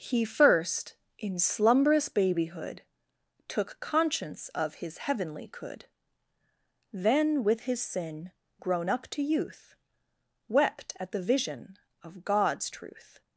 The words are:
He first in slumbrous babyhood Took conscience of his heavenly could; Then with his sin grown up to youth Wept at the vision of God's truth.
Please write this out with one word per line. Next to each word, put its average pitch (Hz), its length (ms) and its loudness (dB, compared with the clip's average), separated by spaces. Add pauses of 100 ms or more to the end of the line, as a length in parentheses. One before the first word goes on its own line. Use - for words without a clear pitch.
He 233 220 2
first 202 680 4 (240)
in 190 180 -4
slumbrous 269 720 4
babyhood 180 720 0 (680)
Took - 320 -4
conscience 294 720 -2
of 156 320 -4
his 165 160 -8
heavenly 190 500 -4
could; - 380 -12 (1040)
Then 269 520 2
with 220 180 2
his 247 220 -2
sin 160 480 -6 (300)
grown 175 260 0
up 247 200 -2
to - 140 -6
youth 285 540 -2 (720)
Wept - 540 0
at 185 100 -6
the 190 100 -4
vision 175 560 -2 (240)
of 175 220 -16
God's 202 460 0
truth. - 500 -16 (180)